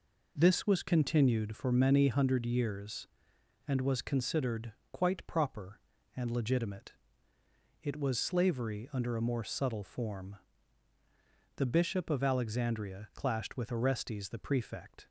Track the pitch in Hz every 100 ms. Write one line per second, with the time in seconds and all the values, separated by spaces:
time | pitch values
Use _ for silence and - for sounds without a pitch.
0 | _ _ _ - 175 180 - 190 - 165
1 | 143 156 131 113 107 107 131 123 131 139
2 | 135 110 135 127 117 123 117 98 104 -
3 | - _ _ _ _ _ - 131 131 131
4 | - 139 - 160 127 113 113 - _ -
5 | 180 185 - 165 143 - 95 107 _ _
6 | _ - 120 120 110 127 107 98 - _
7 | _ _ _ _ _ _ _ _ 147 147
8 | 139 123 - 180 185 131 113 104 110 127
9 | 123 113 117 120 110 - 131 110 98 -
10 | 110 98 95 101 _ _ _ _ _ _
11 | _ _ _ _ _ - 131 160 175 190
12 | - 139 135 131 117 113 120 110 101 95
13 | 110 - 135 110 - - 113 117 127 127
14 | - 104 98 113 - 135 - 92 - -
15 | -